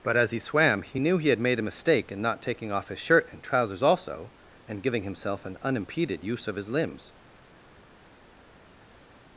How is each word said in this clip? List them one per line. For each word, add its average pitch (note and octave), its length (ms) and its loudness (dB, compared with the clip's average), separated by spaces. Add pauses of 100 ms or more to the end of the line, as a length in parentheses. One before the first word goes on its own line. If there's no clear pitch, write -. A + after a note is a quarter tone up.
But A#2 140 2
as A#2 140 4
he A#2 80 -4
swam C3 420 4
he - 180 -6
knew E3 200 2
he D3+ 100 2
had A2+ 120 4
made B2 200 2
a G#2+ 40 -2
mistake A2 460 0
in G2 120 -6
not A2+ 200 -2
taking A2+ 300 -6
off G2 160 -4
his G2 100 -8
shirt D#3+ 340 4
and D3+ 100 -16
trousers A2 400 0
also A2 500 0 (340)
and G#2 160 -8
giving A#2 200 0
himself G2 420 -6
an F#2 180 -10
unimpeded B2+ 640 -2
use A2+ 240 -4
of G2 80 -4
his G2+ 140 -6
limbs. C3+ 420 -4 (2250)